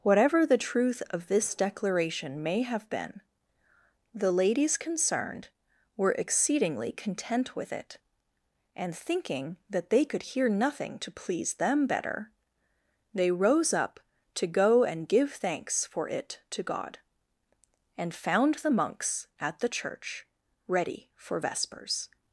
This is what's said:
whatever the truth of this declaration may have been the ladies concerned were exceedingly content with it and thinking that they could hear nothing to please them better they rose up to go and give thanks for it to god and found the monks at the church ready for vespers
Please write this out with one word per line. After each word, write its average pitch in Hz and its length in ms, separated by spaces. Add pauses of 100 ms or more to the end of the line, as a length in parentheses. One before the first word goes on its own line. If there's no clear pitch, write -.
whatever 269 440
the 262 100
truth 247 540
of 175 160
this 202 260
declaration 170 880
may 175 220
have 240 260
been 90 320 (920)
the 202 200
ladies 226 440
concerned - 760 (460)
were 190 180
exceedingly 165 800
content 240 640
with - 160
it - 280 (760)
and 175 220
thinking 170 600 (120)
that 185 220
they 254 120
could - 200
hear 262 260
nothing 226 480
to - 140
please - 420
them 269 320
better - 460 (840)
they 180 160
rose 214 440
up 165 260 (340)
to - 140
go 202 360
and 165 240
give 277 260
thanks - 520
for - 240
it - 300 (100)
to - 140
god - 340 (1000)
and 175 160
found 240 440
the 311 160
monks - 560 (120)
at 147 200
the - 100
church - 560 (420)
ready - 480
for - 240
vespers - 720 (260)